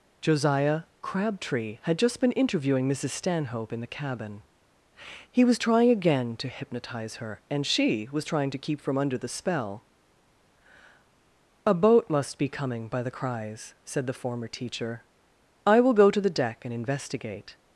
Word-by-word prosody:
Josiah 150 0 +2 0.2
Crabtree 185 - -3
had 165 -1 0
just 240 0 +2
been 255 -1 +4
interviewing 140 - +1
Missus 140 -1 -2
Stanhope 125 - -3
in 115 - -6
the 120 - -9
cabin. 115 -7 -8 0.9
He 250 - +6
was 245 -2 +5
trying 230 +1 +5
again 145 - +2
to 135 - -5
hypnotize 120 -3 -9
her, 110 -3 -11
and 145 0 -2
she 135 - +2
was 155 +1 -3
trying 145 -3 -1
to 140 - -7
keep 150 +1 -4
from 140 -1 -2
under 140 -2 0
the 125 - -8
spell. 125 - -4 1.8
"A 205 - +6
boat 220 +5 +6
must 145 -3 -1
be 145 - 0
coming, 125 -5 -6
by 125 +2 -4
the 130 - -5
cries," 115 -4 -8
said 145 -4 -4
the 130 - -5
former 120 -2 -6
teacher. 115 -1 -7 0.6
"I 210 +3 +8
will 260 +1 +5
go 205 -3 +9
to 205 0 +1
the 200 0 +2
deck 115 -8 -3
and 120 - -7
investigate." 125 +4 -7
140 Hz, 160 wpm, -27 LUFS, 120-175 Hz, 1.8 s, go